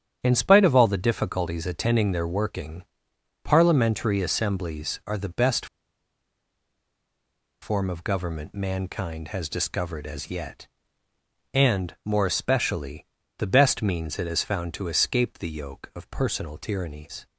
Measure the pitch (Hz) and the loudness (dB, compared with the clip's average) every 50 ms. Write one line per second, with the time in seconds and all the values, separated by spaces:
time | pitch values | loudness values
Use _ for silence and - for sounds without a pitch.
0 | _ _ _ _ - 127 123 - - - 196 208 208 165 123 127 120 104 98 92 | _ _ _ _ 2 2 2 2 6 8 8 8 8 8 8 6 6 6 4 2
1 | 87 117 113 - 113 90 - 92 87 80 85 82 80 92 82 - - 120 117 117 | 2 0 2 2 -2 -2 -2 -2 -2 -2 -4 -4 -4 -4 -6 -2 0 0 2 2
2 | 107 101 90 85 85 85 87 98 107 104 - 90 76 78 80 87 - _ _ _ | 2 2 0 0 -2 0 0 -2 -2 -2 -4 -8 -8 -8 -10 -12 -14 _ _ _
3 | _ _ _ _ _ _ _ _ _ - 147 160 170 175 165 135 117 113 110 - | _ _ _ _ _ _ _ _ _ 4 6 6 6 6 6 4 4 4 2 0
4 | - 113 101 98 90 87 - - 113 104 101 90 90 85 78 76 78 - - - | 0 0 2 2 0 0 -2 0 0 0 0 -2 -2 -4 -6 -6 -6 -8 -8 -8
5 | _ - 107 101 98 90 - - 120 131 120 - - - _ _ _ _ _ _ | _ -6 -4 -4 -4 -6 -2 0 0 0 0 -2 -8 -10 _ _ _ _ _ _
6 | _ _ _ _ _ _ _ _ _ _ _ _ _ _ _ _ _ _ _ _ | _ _ _ _ _ _ _ _ _ _ _ _ _ _ _ _ _ _ _ _
7 | _ _ _ _ _ _ _ _ _ _ _ _ - - 107 101 95 92 90 85 | _ _ _ _ _ _ _ _ _ _ _ _ -6 -2 -2 0 0 -2 -4 -4
8 | - - 101 92 90 85 82 78 76 - - 101 98 95 95 95 95 90 - - | -4 -4 -4 -2 -2 -4 -4 -6 -8 -8 -6 -6 -4 -2 -2 -4 -4 -4 -4 -6
9 | 95 85 80 80 80 - - 95 85 - - 87 - - - 98 90 82 85 76 | -6 -4 -6 -8 -8 -6 -6 -6 -6 -4 -4 -4 -4 -4 -2 -4 -4 -4 -6 -8
10 | 76 78 76 73 - - 90 87 80 73 - _ - _ _ _ _ _ _ _ | -8 -8 -8 -10 -8 -8 -6 -6 -6 -8 -12 _ -20 _ _ _ _ _ _ _
11 | _ _ _ _ _ _ _ _ _ _ - 135 139 127 107 95 92 87 - _ | _ _ _ _ _ _ _ _ _ _ 2 2 4 4 2 0 -2 -4 -8 _
12 | _ 107 107 104 101 90 - - - - 131 127 - - 101 82 71 67 73 76 | _ 0 2 2 2 2 0 -2 0 0 0 0 0 -2 -2 -4 -6 -8 -10 -12
13 | - _ _ _ _ _ _ - 110 95 92 131 143 135 - - 113 101 90 85 | -16 _ _ _ _ _ _ -6 -4 2 6 6 6 4 2 0 0 0 0 0
14 | 82 78 - - 90 85 85 - - - 104 90 85 85 80 - 95 85 82 - | -2 -4 -4 -4 -4 -2 -2 -4 -2 -2 -4 -4 -4 -6 -6 -6 -6 -2 0 -2
15 | - - - 120 123 117 _ - - 82 78 76 71 69 69 - - - _ - | -2 0 2 0 0 0 _ -8 -8 -6 -6 -6 -8 -8 -12 -14 -18 -14 _ -14
16 | - _ - - 135 120 - - 95 78 76 78 - - 101 95 90 78 73 76 | -14 _ -4 -2 -2 -2 0 -4 -6 -8 -8 -8 -6 -4 -4 -4 -4 -6 -6 -10
17 | 76 - - - - _ _ | -12 -14 -16 -16 -16 _ _